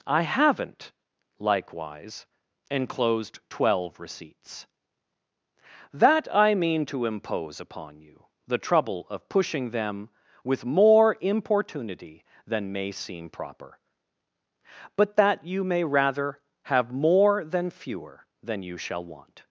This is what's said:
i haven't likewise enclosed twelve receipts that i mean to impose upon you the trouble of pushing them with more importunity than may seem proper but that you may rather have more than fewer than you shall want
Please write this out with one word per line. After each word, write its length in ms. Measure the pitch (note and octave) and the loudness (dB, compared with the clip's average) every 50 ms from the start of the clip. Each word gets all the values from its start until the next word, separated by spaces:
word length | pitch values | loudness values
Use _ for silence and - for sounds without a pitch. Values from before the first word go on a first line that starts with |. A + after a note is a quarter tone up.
| _ | _
i 140 | - C#3 E3 E3+ | 0 0 0 0
haven't 680 | D3 D3 A#3 D4 D4+ G#3 - F#2+ - - _ - - _ _ _ _ _ _ _ _ _ | 0 2 4 4 4 4 2 -4 -8 -10 _ -20 -20 _ _ _ _ _ _ _ _ _
likewise 880 | _ G#2 G#2+ G2+ G2 F2 - - E2 D#2+ D#2 D2+ D2+ E2+ A2 - - - _ _ _ _ _ _ _ _ _ | _ 0 2 2 2 0 -6 -10 -10 -8 -8 -10 -14 -14 -16 -16 -18 -20 _ _ _ _ _ _ _ _ _
enclosed 720 | C#3+ C3+ C3 A2+ - - B2 A2+ A2+ A2+ A2 - - - _ _ | -4 -4 -4 -4 -2 -2 0 0 0 0 -4 -8 -14 -20 _ _
twelve 500 | - - C#3 A2+ G#2 F#2 F2+ F2 _ - | -4 0 2 2 2 0 -2 -8 _ -14
receipts 680 | E2+ D#2+ - - E2+ D#2 _ _ _ - - - - _ _ _ _ _ _ _ _ _ _ _ _ _ _ _ _ _ _ _ _ - - - - _ - | -14 -14 -14 -16 -16 -18 _ _ _ -20 -18 -18 -18 _ _ _ _ _ _ _ _ _ _ _ _ _ _ _ _ _ _ _ _ -20 -20 -20 -20 _ 0
that 340 | C#3+ G3+ C#4 D#4 D#4 - - - | 4 4 4 4 2 0 0 2
i 220 | G3+ G#3 G#3+ G#3 | 4 4 4 4
mean 300 | G3 E3+ E3 D#3+ D#3+ D3+ | 2 2 0 0 0 -2
to 180 | - D3 C3 A#2+ | -2 -2 -2 -2
impose 540 | A2+ A2 G#2 - - G#2 F#2 E2 D#2 D2+ - | -2 -2 -4 -6 -4 -4 -4 -4 -6 -10 -14
upon 400 | F2 _ - F#2 D#2 D2 D2+ D2+ | -14 _ -12 -12 -12 -12 -14 -20
you 260 | D#2 D2+ C#2+ _ _ _ _ _ _ | -20 -20 -20 _ _ _ _ _ _
the 100 | - B2 | -4 -4
trouble 480 | A#2 - - F3 D#3+ C3 A#2 G2 F2+ E2+ _ | -4 0 2 0 2 2 0 -6 -6 -6 _
of 200 | G#2 F2+ _ _ | -10 -10 _ _
pushing 400 | - G3 F#3 - - C#3+ B2+ A#2 | 0 0 0 0 -4 -6 -6 -4
them 400 | A2 A#2 G#2+ G#2+ G2+ G2+ G#2 A2 _ _ _ _ _ _ _ | -4 -2 -2 -2 -4 -6 -10 -12 _ _ _ _ _ _ _
with 220 | B2+ C3 - - | -2 -2 -2 -2
more 520 | A#2+ C#3+ F3+ G#3 A3 A3 A3 A3 A3 G3 - | 0 4 6 8 8 8 8 6 4 2 0
importunity 1000 | F3+ F#3+ G#3 A3 G#3+ - G#3+ G3+ G3+ - - D3+ A#2+ G#2+ F#2 - - D#2+ D#2 D#2+ _ _ _ - _ | -2 -2 -2 -2 0 2 0 0 0 -2 -8 -8 -8 -8 -8 -10 -12 -16 -18 -20 _ _ _ -20 _
than 240 | - A2 G#2+ G2+ G2 | -4 -4 -4 -4 -4
may 200 | G2 G2 G2 G2 | -4 -4 -4 -4
seem 380 | F#2+ - - - F#2 E2+ E2 E2 | -6 -8 -12 -12 -10 -12 -12 -12
proper 500 | - - D#2+ C#2+ C#2+ _ C#2+ C#2 - _ _ _ _ _ _ _ _ _ _ _ _ _ _ _ _ _ _ - - - - - _ | -10 -10 -12 -12 -12 _ -18 -18 -18 _ _ _ _ _ _ _ _ _ _ _ _ _ _ _ _ _ _ -20 -20 -20 -20 -10 _
but 200 | - G#3 G3+ G3+ | 0 0 2 4
that 300 | - G3+ G3+ F#3+ - C#3 | 2 4 4 2 -2 -6
you 180 | E3+ F#3 G3 F#3+ | -6 -4 -4 -2
may 200 | F#3 F3 F3 F3 | 0 0 0 0
rather 580 | D3 C#3+ C#3 C#3 C#3 C3 C#3+ C#3 C#3+ C#3 _ _ _ _ _ _ | 2 2 2 2 2 0 -2 -4 -6 -6 _ _ _ _ _ _
have 280 | - C#3 B2+ A#2+ A#2 | 0 2 2 2 0
more 540 | B2 C3+ D3 D#3+ F3+ F#3+ G3+ G#3 G3+ G3+ E3 | -2 0 4 4 6 6 6 6 4 0 -4
than 240 | D#3 F3 F3 F3 F3+ | -2 -2 -2 -2 -4
fewer 560 | - - - D#3+ G#2+ F2 D2+ D2 C2+ - _ _ _ _ | -8 -8 -8 -8 -8 -8 -8 -12 -16 -20 _ _ _ _
than 220 | - A2 A2 G2+ F#2 | -8 -6 -6 -6 -6
you 140 | F2+ F2+ | -8 -8
shall 260 | E2+ - - F#2 F2 F2 | -8 -6 -6 -6 -6 -6
want 280 | E2+ D#2 C#2+ C#2+ _ _ - _ _ | -8 -14 -16 -18 _ _ -20 _ _